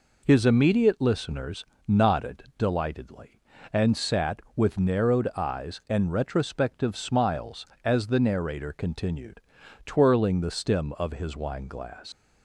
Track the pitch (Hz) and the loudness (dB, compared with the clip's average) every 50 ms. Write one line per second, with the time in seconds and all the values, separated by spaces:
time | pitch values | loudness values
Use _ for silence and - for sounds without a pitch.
0 | _ _ _ _ _ - 143 123 107 123 117 120 135 165 202 240 233 214 - _ | _ _ _ _ _ 4 4 6 6 4 6 6 6 4 4 6 4 4 2 _
1 | 135 120 107 - - - 76 69 131 69 90 - - _ _ _ _ - 104 101 | 0 0 0 0 -4 -8 -8 -8 -8 -10 -10 -12 -14 _ _ _ _ 2 4 6
2 | 110 110 92 73 - - 67 - - - _ - 113 98 90 85 80 78 76 - | 6 4 4 2 -2 -8 -12 -14 -20 -20 _ -2 -2 0 0 -2 -4 -4 -6 -10
3 | 73 - 92 - - _ _ _ _ _ _ - - - - 107 110 113 110 - | -14 -16 -18 -20 -20 _ _ _ _ _ _ -20 -14 -4 0 2 4 4 2 0
4 | - - 120 98 80 76 - - - _ _ - 113 101 - 98 92 92 92 98 | 0 -2 0 0 0 -2 -4 -6 -12 _ _ 0 0 0 2 2 0 2 2 2
5 | 110 120 123 127 113 - - - 85 69 65 65 65 80 - - _ - 113 104 | 2 2 2 0 0 -4 -4 -4 -4 -4 -4 -6 -8 -10 -12 -14 _ -2 0 0
6 | 98 87 82 104 135 - - 175 147 - - - 135 123 _ _ 135 117 104 - | 0 0 0 -2 -2 0 -2 -2 -2 -2 -2 -4 -4 -4 _ _ -4 -4 -4 -6
7 | - - 131 123 120 104 82 65 58 117 - - - _ _ _ _ 113 123 123 | -6 -2 0 0 2 0 -2 -4 -8 -12 -14 -18 -20 _ _ _ _ 0 0 0
8 | 107 104 127 127 127 110 101 92 85 78 76 71 73 73 73 - - 90 80 - | 0 0 0 2 2 2 0 0 -2 -4 -6 -6 -8 -10 -8 -6 -4 -4 -4 -4
9 | - 92 85 73 62 - - - _ _ _ _ - - - _ - - - 151 | -4 -4 -4 -6 -8 -14 -18 -20 _ _ _ _ -20 -20 -20 _ -18 -4 2 4
10 | 143 131 127 117 110 101 92 90 85 85 - - - - 107 90 78 73 - - | 4 4 4 4 2 2 2 0 0 -2 -4 -6 -2 -2 -2 -2 -2 -6 -6 -6
11 | 87 82 71 65 90 80 73 78 73 73 67 67 65 65 65 65 64 58 - - | -6 -6 -4 -6 -8 -8 -6 -8 -8 -8 -8 -8 -10 -12 -12 -12 -12 -12 -14 -18
12 | - - - _ _ _ _ _ | -18 -20 -20 _ _ _ _ _